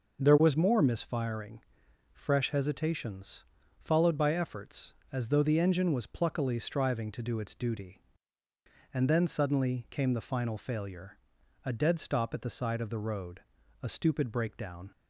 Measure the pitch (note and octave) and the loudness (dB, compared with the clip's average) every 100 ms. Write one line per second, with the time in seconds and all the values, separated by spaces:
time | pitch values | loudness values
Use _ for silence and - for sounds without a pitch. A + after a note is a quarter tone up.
0 | _ - C#3 D3 D#3+ C#3 F3+ A#3 C3+ A#2 | _ 2 6 8 8 6 4 4 4 2
1 | - A#2+ A#2 A2 G#2+ A2+ _ _ _ _ | -4 -4 -4 -6 -8 -16 _ _ _ _
2 | _ - - C#3+ - C#3+ C#3 C#3+ D#3 D#3+ | _ -10 0 0 2 0 -2 -2 -4 -4
3 | A#2 F#2+ - - - _ _ _ - D#3+ | -6 -8 -12 -14 -18 _ _ _ 0 2
4 | E3+ D3 D3 E3+ F3 G#2 G#2 - - - | 4 2 0 0 -4 -8 -12 -14 -14 -18
5 | _ C3+ A2+ D3 D3 D#3 F3+ F3+ F3+ C3 | _ -6 2 2 4 4 4 2 2 0
6 | - - E3+ - C3 A#2 - C#3+ C3 A#2 | -4 -2 -2 0 -2 -2 -2 0 0 0
7 | A2 G2+ A#2 A2+ G#2 - A#2+ G#2 F#2 - | -4 -6 -4 -4 -6 -4 -2 -2 -8 -18
8 | _ _ _ _ _ _ _ - - C3 | _ _ _ _ _ _ _ -20 -8 -2
9 | C3 D#3+ F3 - C#3+ C#3 B2+ B2+ - - | 2 4 2 0 2 2 2 -2 -6 -2
10 | C3 A#2+ - B2+ A#2+ G#2+ - A2+ G2+ F2+ | 0 0 -2 -2 -2 -4 -4 -4 -4 -10
11 | G2 - _ _ _ _ C3+ A#2 D3+ E3+ | -14 -18 _ _ _ _ -6 0 0 0
12 | - B2+ A#2 B2 A#2+ - A#2 A#2 A2 A2+ | 0 -2 0 -4 -6 -4 -2 -2 -4 -4
13 | G#2+ G#2 F2 F2+ _ _ _ _ C3 - | -4 -4 -6 -12 _ _ _ _ -8 -2
14 | D#3+ - B2+ A#2 A2 - F#2+ F2 F#2+ _ | 0 0 -2 -2 -4 -6 -10 -10 -14 _